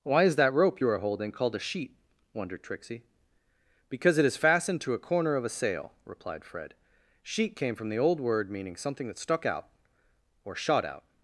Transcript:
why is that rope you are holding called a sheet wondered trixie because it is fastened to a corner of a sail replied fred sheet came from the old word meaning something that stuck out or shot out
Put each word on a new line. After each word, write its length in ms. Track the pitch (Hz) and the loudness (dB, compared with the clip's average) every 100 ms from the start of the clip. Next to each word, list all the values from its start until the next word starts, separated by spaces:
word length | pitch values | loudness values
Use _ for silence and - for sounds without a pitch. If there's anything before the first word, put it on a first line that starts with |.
why 200 | 143 147 | 4 6
is 120 | 185 | 6
that 180 | 151 135 | 6 4
rope 280 | 135 185 - | 6 4 4
you 80 | 127 | 2
are 100 | 101 | 2
holding 320 | 104 104 107 | 0 -2 -4
called 240 | - 123 107 | -2 -2 -2
a 40 | |
sheet 360 | - - 131 _ _ _ _ | -6 -6 -8 _ _ _ _
wondered 300 | 113 90 90 | -8 -8 -8
trixie 400 | - 92 - 117 _ _ _ _ _ _ _ _ _ | -10 -12 -10 -14 _ _ _ _ _ _ _ _ _
because 280 | 131 180 156 | 2 4 6
it 80 | 139 | 2
is 120 | - | 4
fastened 440 | 156 170 185 175 | 2 2 0 -4
to 120 | - | -2
a 60 | 117 | -4
corner 360 | - 175 160 143 | 0 0 2 0
of 80 | |
a 60 | 117 | -2
sail 440 | - 117 82 - _ - | -2 -2 -4 -8 _ -20
replied 400 | - - 78 - | -12 -10 -10 -10
fred 300 | 85 76 - _ _ _ _ | -14 -14 -18 _ _ _ _
sheet 320 | - - 220 - | -8 -2 -2 -2
came 200 | 131 113 | -4 -4
from 140 | 110 | -4
the 100 | 110 | 0
old 200 | 147 165 | 0 2
word 300 | 123 107 98 | 0 -2 -2
meaning 260 | 101 95 85 | -6 -8 -8
something 320 | 143 139 123 | -8 -6 -10
that 100 | 98 | -10
stuck 280 | - 160 127 | -4 -2 -2
out 240 | 78 - _ _ _ _ _ _ _ | -4 -10 _ _ _ _ _ _ _
or 120 | 98 90 | -14 -6
shot 300 | - 139 82 | 0 0 0
out 180 | 69 _ _ | -12 _ _